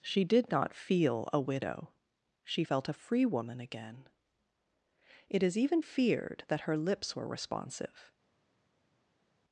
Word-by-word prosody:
She 195 - +2
did 235 +7 +5
not - - +1
feel 150 - +1
a 150 - +3
widow; 135 -1 -3 0.5
she 170 - 0
felt 135 -4 0
a 155 - -2
free 235 - +1
woman 120 - -2
again. 120 +1 -12 1.2
It 195 -1 +1
is 185 +2 +3
even 285 +8 +4
feared 265 -7 0
that 155 0 -1
her 160 -2 0
lips 180 +6 -1
were - - -6
responsive. - - -7
160 Hz, 130 wpm, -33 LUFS, 135-220 Hz, 1.2 s, did